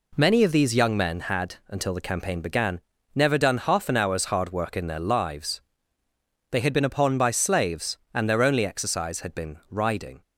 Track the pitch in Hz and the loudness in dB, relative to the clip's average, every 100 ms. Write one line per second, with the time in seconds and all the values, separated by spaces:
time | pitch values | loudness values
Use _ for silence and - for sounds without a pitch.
0 | _ - 151 233 202 151 139 117 117 107 | _ 0 4 4 4 4 4 4 2 2
1 | 87 87 - 95 90 - - 98 98 90 | 0 -2 -4 -4 -4 -10 -12 -6 -4 -4
2 | - 92 98 87 82 120 107 87 _ _ | -4 -4 -4 -6 -2 0 0 -4 _ _
3 | _ 135 147 143 135 123 - 196 - 120 | _ 0 2 4 2 2 0 0 2 0
4 | 101 95 - 98 87 87 82 95 85 78 | 2 0 -2 -2 -2 -4 -4 -4 -6 -4
5 | 87 120 87 73 - - _ _ _ _ | 0 0 -2 -6 -10 -10 _ _ _ _
6 | _ _ _ _ _ 127 139 139 135 - | _ _ _ _ _ -2 0 0 0 2
7 | 143 131 123 - - 185 95 80 - - | 2 4 2 2 0 2 0 -4 -8 -10
8 | _ 117 110 110 131 131 98 - 104 90 | _ -4 0 4 4 2 0 -4 -4 -4
9 | 82 85 90 85 80 76 _ 98 110 107 | -4 -6 -8 -8 -8 -12 _ -2 -2 -2
10 | 65 65 _ | -8 -18 _